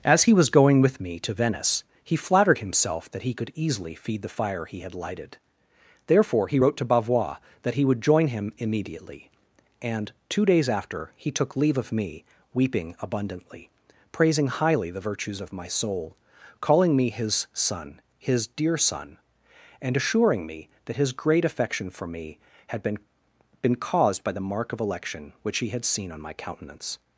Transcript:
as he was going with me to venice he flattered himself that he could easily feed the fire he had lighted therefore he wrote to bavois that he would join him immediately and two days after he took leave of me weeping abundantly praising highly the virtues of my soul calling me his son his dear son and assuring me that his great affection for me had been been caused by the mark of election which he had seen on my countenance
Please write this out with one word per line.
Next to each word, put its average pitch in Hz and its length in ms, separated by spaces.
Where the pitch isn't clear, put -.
as 156 200
he 233 100
was 175 160
going 139 320
with 131 180
me 87 200
to - 140
venice 104 500
he - 120
flattered 185 420
himself 90 540
that 95 100
he 123 140
could - 180
easily 110 400
feed 107 300
the 104 60
fire 95 360
he - 140
had 92 160
lighted 85 420
therefore 143 400
he 143 120
wrote 135 200
to 135 80
bavois 117 540
that 120 120
he 139 100
would 127 160
join 156 280
him 107 300
immediately 92 720
and 113 300
two 208 160
days 170 240
after 95 480
he - 160
took 135 240
leave 143 200
of 117 140
me 95 340
weeping 127 460
abundantly 95 720
praising 156 340
highly 123 460
the 92 80
virtues 101 400
of 98 120
my 90 140
soul 92 500
calling 165 340
me 127 160
his 107 420
son 80 480
his 123 280
dear 156 300
son 73 420
and 131 140
assuring 139 500
me 78 220
that 117 120
his 135 140
great 160 340
affection 110 460
for - 160
me 82 320
had 107 160
been 104 140
been 123 120
caused 123 480
by 101 80
the 95 100
mark 101 320
of 113 60
election 87 540
which 104 160
he 117 120
had 117 140
seen 92 280
on 76 80
my 78 120
countenance - 680